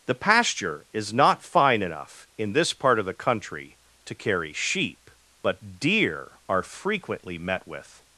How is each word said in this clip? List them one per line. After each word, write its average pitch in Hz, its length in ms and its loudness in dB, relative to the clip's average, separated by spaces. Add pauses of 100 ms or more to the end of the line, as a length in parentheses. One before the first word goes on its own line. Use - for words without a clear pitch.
The 127 80 0
pasture 113 760 2
is 107 200 -4
not 156 300 4
fine 135 380 4
enough 80 460 -8 (100)
in 104 160 -4
this 160 200 2
part 127 240 2
of 104 80 -2
the 92 80 -6
country 90 640 -6 (280)
to - 100 -10
carry 87 360 -2
sheep, - 600 -4 (320)
but 95 360 -4
deer 135 680 -2
are 92 160 0
frequently 110 760 -6
met 87 300 -4
with. 73 360 -16 (160)